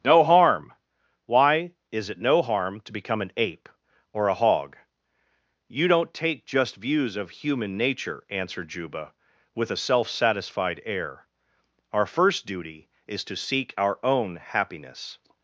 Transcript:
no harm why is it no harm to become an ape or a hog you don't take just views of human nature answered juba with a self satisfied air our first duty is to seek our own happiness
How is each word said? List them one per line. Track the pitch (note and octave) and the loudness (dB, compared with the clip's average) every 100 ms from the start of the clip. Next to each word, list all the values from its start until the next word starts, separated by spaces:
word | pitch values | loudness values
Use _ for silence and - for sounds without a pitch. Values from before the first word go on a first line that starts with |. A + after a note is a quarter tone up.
no | B2+ E3 | 8 6
harm | D3+ F3 E3+ F2+ - _ _ _ _ _ - | 8 8 6 4 -4 _ _ _ _ _ 2
why | A#2+ C#3 D#3 F3 _ _ | 4 6 4 -2 _ _
is | A2 G2 | -6 -6
it | F#2 | -4
no | A#2 E3 | 2 2
harm | A#2+ G#2 F#2 G#2 | 2 -2 -2 -6
to | - | -12
become | G#2 - A2 | -12 -4 -4
an | G2 - | -4 -2
ape | G#2+ D#2+ - _ _ _ _ | -4 -4 -20 _ _ _ _
or | G#2+ G2+ | -2 -2
a | |
hog | F#2+ A#2 E2 C#2+ - _ _ _ _ _ _ _ _ _ | 4 4 4 -2 -18 _ _ _ _ _ _ _ _ _
you | B2 F3 | -2 2
don't | E3+ D#3+ | 2 2
take | - E3 C#3+ - | -4 -4 -4 -2
just | C3+ B2 - | 0 0 -4
views | A#2 D3+ B2+ | -2 0 0
of | G2 F#2 | -4 -8
human | - D3 C3+ G#2 F#2+ | -8 -4 -2 -4 -2
nature | B2+ B2 - C#2 _ | -2 -2 -8 -10 _
answered | G2 F#2 - E2 | -8 -6 -8 -10
juba | F2+ E2 D#2+ D2+ _ _ _ _ | -10 -10 -10 -12 _ _ _ _
with | A#2 A#2 | -6 -4
a | F#2+ | -4
self | - B2 A2+ | 0 0 0
satisfied | - A#2 G2+ - - F#2 E2+ | 0 0 0 -4 -4 -4 -4
air | A2+ G2 D#2 C2+ _ _ _ _ _ _ _ | -6 -6 -8 -12 _ _ _ _ _ _ _
our | G#2+ G2+ | -2 0
first | D#3+ F#3+ - G#2 | 2 2 2 -6
duty | F#2 D#2+ D#2 _ _ | -8 -10 -16 _ _
is | - G2+ | -12 -10
to | - F#2+ | -8 -10
seek | - C3+ B2+ - | -4 -6 -4 -2
our | G2+ G2 | -2 0
own | B2+ C3+ G2+ E2+ | 0 0 -2 -8
happiness | - A2 F#2+ D#2+ C2 - - - _ _ | -6 -4 -4 -8 -16 -16 -16 -18 _ _